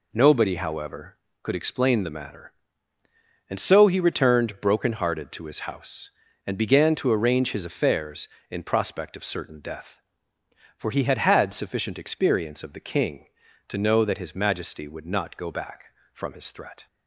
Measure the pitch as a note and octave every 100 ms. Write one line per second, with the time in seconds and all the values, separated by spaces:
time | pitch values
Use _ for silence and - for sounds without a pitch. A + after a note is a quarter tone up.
0 | _ G#2 C#3 C3 G2+ E2+ E2+ D#2 D2+ D2+
1 | E2 _ _ _ - F2+ - - C3 A#2
2 | F2 D2+ C#2+ - - _ _ _ _ _
3 | _ _ _ _ _ G2 - G3 G#3 F#3
4 | E3+ - C3 B2 A#2 G2+ G2+ G#2+ B2 A2
5 | F2 D#2+ D2 - D#2 - - - - -
6 | - _ _ _ - G2 G#2+ C#3 D#3 D#3
7 | C3+ G#2+ A#2+ B2+ B2+ G#2+ F2 - C#3+ F2+
8 | D2+ D2+ - - _ F2+ - A2 G2+ -
9 | D#2 - - F2 - D#2 D#2+ D2+ - -
10 | _ _ _ _ _ _ _ _ A2+ B2+
11 | C3 B2+ F3+ F3+ G2 - G2+ A#2 - F2+
12 | - - F#3 G#2+ D#2+ D2+ D2 D2+ - D3
13 | G2+ C#2+ _ _ _ _ _ G2+ G#2+ A2
14 | G#2 F#2+ F2 F#2+ G#2 F#2+ E2+ - D2 D#2
15 | D#2 G2 E2+ - F2 E2 - - - _
16 | _ - D2+ C#2+ - - D#2+ - - _